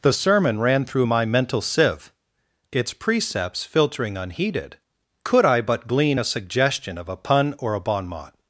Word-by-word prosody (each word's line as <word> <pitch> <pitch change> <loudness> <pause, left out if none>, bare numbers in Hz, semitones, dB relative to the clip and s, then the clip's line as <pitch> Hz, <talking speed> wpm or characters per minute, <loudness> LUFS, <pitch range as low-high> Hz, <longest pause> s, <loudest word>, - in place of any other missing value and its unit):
The 140 -2 +4
sermon 190 - +3
ran 130 +3 +2
through 130 -1 0
my 115 -1 +2
mental 125 +3 0
sieve, - - +1 0.6
its 125 -2 -2
precepts 220 -1 -2
filtering 130 -10 0
unheeded, 95 - -5 0.5
could 250 0 +5
I 120 -2 +5
but 120 +1 -3
glean 140 +2 +2
a 120 - -1
suggestion 115 -1 -1
of 85 - -13
a 95 - -7
pun 140 0 +1
or 115 -6 -3
a 100 - -4
bon 100 -1 -3
mot. 85 -2 -13
125 Hz, 170 wpm, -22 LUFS, 110-140 Hz, 0.6 s, could